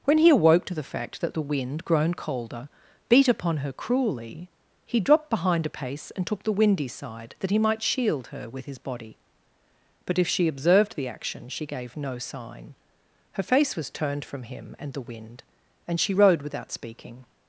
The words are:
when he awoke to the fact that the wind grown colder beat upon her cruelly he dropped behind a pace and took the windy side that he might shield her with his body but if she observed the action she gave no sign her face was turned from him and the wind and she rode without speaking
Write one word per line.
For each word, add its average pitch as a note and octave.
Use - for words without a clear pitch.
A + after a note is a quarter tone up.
when D#4
he D#4
awoke F3
to -
the D#3
fact -
that -
the D#3+
wind C#3
grown E3
colder B2
beat C4
upon E3+
her C3+
cruelly E3+
he -
dropped C#4
behind E3+
a D3
pace -
and F3
took -
the A3
windy G3
side A#2
that F#3
he G#3+
might G#3+
shield F3+
her A#2
with B2+
his C3+
body A2+
but F3
if F3+
she F3
observed E3+
the C3
action B2
she D3
gave B2+
no C#3
sign A#2
her G3
face C#4+
was D#3
turned C#3+
from C3+
him A2+
and C#3+
the B2+
wind A2+
and E3+
she -
rode F#3
without C#3
speaking A#2+